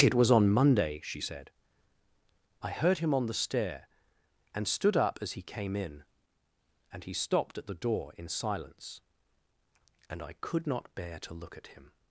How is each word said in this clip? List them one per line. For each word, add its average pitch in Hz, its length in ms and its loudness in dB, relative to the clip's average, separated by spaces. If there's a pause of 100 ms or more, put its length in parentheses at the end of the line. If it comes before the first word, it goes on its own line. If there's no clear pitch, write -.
"It 127 140 4
was 120 160 6
on 107 180 8
Monday," 104 540 4
she - 180 -8
said. 71 300 -10 (1120)
"I 101 80 -4
heard 170 260 2
him 156 160 0
on 127 140 2
the - 80 -4
stair, 92 520 -2 (680)
and 104 120 -2
stood 190 300 2
up 110 240 2
as 101 120 -6
he - 100 -8
came 98 320 -4
in; 78 300 -6 (880)
and 95 120 -10
he 98 100 -8
stopped - 460 -2
at - 80 -12
the 98 80 -6
door 87 420 -2
in 87 100 -10
silence, - 760 -6 (1080)
and 87 140 -8
I 73 180 -10
could 165 240 -4
not - 300 -4
bear 87 240 -6
to - 160 -10
look 82 200 -10
at - 120 -16
him. - 240 -20 (180)